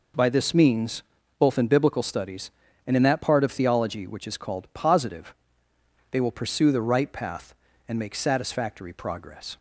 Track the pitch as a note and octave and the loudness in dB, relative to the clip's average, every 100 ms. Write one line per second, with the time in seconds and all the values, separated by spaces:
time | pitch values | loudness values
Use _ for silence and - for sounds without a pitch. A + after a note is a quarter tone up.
0 | _ - B2 C3 - E3+ D3+ A2+ A#2 - | _ 0 2 2 2 4 6 4 -4 -8
1 | _ _ _ _ C#3+ C3 A#2 C#3+ D3 - | _ _ _ _ 2 2 2 4 4 0
2 | - A#2 F#2+ F#2+ - _ _ _ - B2+ | -4 -6 -6 -10 -14 _ _ _ -2 2
3 | C3+ D#3 - D3 C#3 - B2+ A#2+ A2+ G#2+ | 4 2 2 2 2 0 0 2 -2 -6
4 | G2 G2+ - - - F#2+ - - D#3 F3 | -10 -12 -10 -10 -8 -10 -10 -4 2 2
5 | B2 E2 - _ _ _ _ _ _ _ | 0 -10 -16 _ _ _ _ _ _ _
6 | _ C3 B2 - A#2+ - D3+ C3 A2+ B2 | _ -2 -2 -4 -6 2 2 4 2 0
7 | C#3+ - G2+ E2+ - _ _ _ - A2+ | 0 -6 -10 -10 -14 _ _ _ -6 -6
8 | G#2+ - D3+ C3 B2 - A2+ - F2+ - | -4 -4 0 0 -2 -4 -6 -8 -14 -10
9 | G#2 F2 D#2 - - - | -8 -8 -10 -16 -16 -16